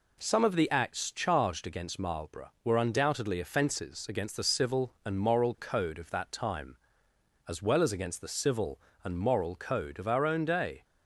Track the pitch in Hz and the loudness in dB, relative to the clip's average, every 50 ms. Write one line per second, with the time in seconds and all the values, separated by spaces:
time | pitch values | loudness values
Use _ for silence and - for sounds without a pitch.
0 | _ _ _ _ - - - 220 226 220 180 165 156 - 143 135 120 - - - | _ _ _ _ -2 2 2 4 4 4 4 4 2 4 4 2 2 0 -2 -6
1 | - - - - - 180 175 151 120 95 85 - - - 87 90 85 90 - - | -8 -6 -6 -4 2 4 4 4 4 2 0 -4 -8 -6 -6 -6 -6 -6 -6 -4
2 | 95 90 82 78 78 - - 69 65 - _ _ _ 117 113 117 117 120 107 135 | -2 -2 -2 -4 -6 -10 -12 -14 -14 -14 _ _ _ 2 4 4 4 4 2 2
3 | 143 151 143 - 110 104 92 90 87 - - 143 143 147 - - - 69 71 - | 2 2 0 0 -2 -2 -2 -2 -2 -2 0 2 2 2 0 -4 -6 -8 -10 -12
4 | - - 101 98 98 110 - - 101 - - - 135 120 131 131 131 123 _ _ | -10 -6 -4 -4 -4 -4 -4 -2 -2 0 2 2 2 2 2 0 -2 -2 _ _
5 | _ 110 98 95 98 113 117 120 120 120 113 _ - - - 117 92 82 80 82 | _ -4 -2 2 4 4 4 4 4 2 0 _ -6 -2 -2 0 0 -2 -4 -8
6 | 82 - - 92 - _ - - 127 110 90 76 69 65 64 _ _ _ _ _ | -8 -6 -4 -6 -4 _ -6 -4 -2 -2 -2 -4 -8 -10 -16 _ _ _ _ _
7 | _ _ _ _ _ _ _ _ _ - 85 - 101 104 127 165 170 123 104 90 | _ _ _ _ _ _ _ _ _ -8 -8 -2 2 2 4 4 4 2 0 -2
8 | 92 90 - - - - - - - 147 127 113 98 73 65 _ _ _ _ _ | -4 -6 -6 -8 -10 -8 -6 0 0 0 2 2 -2 -4 -4 _ _ _ _ _
9 | - 98 87 87 98 123 131 104 87 85 87 - - - 131 113 78 73 76 - | -6 -4 -4 0 2 2 2 2 0 -2 -6 -8 -4 -4 -2 -2 -2 -6 -8 -6
10 | 95 110 117 131 147 156 160 165 156 156 170 180 147 85 69 - _ _ _ _ | -2 0 0 2 2 0 0 0 0 0 0 -2 -2 -4 -6 -12 _ _ _ _
11 | _ | _